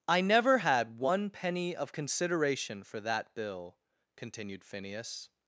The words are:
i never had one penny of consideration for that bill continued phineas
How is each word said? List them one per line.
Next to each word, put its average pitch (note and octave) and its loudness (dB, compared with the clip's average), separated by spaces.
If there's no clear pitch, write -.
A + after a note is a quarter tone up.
i F3+ 4
never A#3 6
had B2 2
one F#3 2
penny F3 -2
of - -6
consideration D3 -2
for A2 -10
that A2 -2
bill F#2 -8
continued G2+ -12
phineas G2+ -10